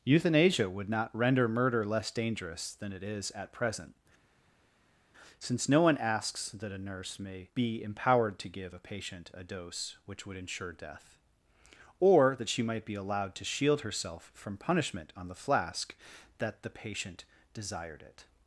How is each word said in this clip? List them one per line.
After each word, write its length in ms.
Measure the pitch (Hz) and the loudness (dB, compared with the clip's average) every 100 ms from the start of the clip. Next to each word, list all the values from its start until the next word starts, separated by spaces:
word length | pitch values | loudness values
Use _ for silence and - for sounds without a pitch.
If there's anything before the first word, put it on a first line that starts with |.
Euthanasia 640 | - 160 175 151 180 180 98 | 6 4 6 6 6 4 0
would 220 | 95 98 | -2 -2
not 260 | 110 113 | -2 -2
render 320 | 107 120 127 117 | 2 4 6 4
murder 380 | 113 127 120 | 4 2 2
less 240 | 104 110 101 | 2 0 -2
dangerous 680 | - 113 110 90 82 - - | -2 -2 -4 -6 -10 -12 -10
than 120 | 104 | -10
it 120 | 95 | -8
is 260 | 98 104 98 | -8 -6 -8
at 200 | 101 95 | -10 -12
present, 420 | - 117 104 78 _ _ _ _ _ _ _ _ _ _ _ _ - - _ | -2 -2 -2 -12 _ _ _ _ _ _ _ _ _ _ _ _ -20 -20 _
since 320 | - 120 - | -4 -2 6
no 100 | 147 | 6
one 160 | 170 135 | 8 4
asks 540 | 113 110 - - - | 2 0 -2 -8 -10
that 240 | 101 107 | -8 -10
a 100 | 98 | -8
nurse 340 | 98 92 92 - | -8 -8 -10 -10
may 300 | 98 95 90 | -10 -10 -6
be 280 | - 117 110 | -2 -2 -2
empowered 560 | 107 104 127 123 110 92 | -8 -2 4 6 4 -2
to 100 | 92 | -10
give 260 | 92 92 | -10 -10
a 60 | 90 | -12
patient 500 | - 101 - 90 82 87 | -10 -10 -8 -12 -14 -16
a 80 | |
dose 520 | 90 95 87 - - - - | -10 -10 -8 -10 -10 -12 -14
which 200 | 95 101 | -12 -10
would 100 | 92 | -10
ensure 360 | 90 - 92 | -8 -8 -8
death, 440 | 80 80 71 - _ _ _ _ _ - - - _ | -10 -12 -14 -18 _ _ _ _ _ -20 -20 -20 _
or 360 | 185 180 135 131 | 8 10 8 4
that 140 | 110 | -2
she 140 | - | 0
might 220 | 113 113 110 | 0 -2 -4
be 100 | 101 | -6
allowed 400 | 98 101 98 - | -2 -2 -2 -6
to 80 | |
shield 380 | 104 - 143 147 | -8 2 2 2
herself 500 | 110 - 92 85 - | 0 -6 -6 -10 -16
from 240 | - - 98 | -14 -10 -6
punishment 540 | - 175 - 92 78 - | 2 2 2 -6 -12 -12
on 120 | 90 | -12
the 80 | 90 | -8
flask 580 | - 131 85 - - - - - - _ | 0 2 2 -6 -10 -12 -20 -20 -20 _
that 240 | 113 - | -6 -6
the 60 | 113 | -12
patient 560 | - 110 101 101 87 - _ _ | -10 -10 -8 -10 -12 -20 _ _
desired 480 | - 98 95 85 76 | -12 -8 -8 -8 -12
it. 240 | - - - _ | -18 -20 -20 _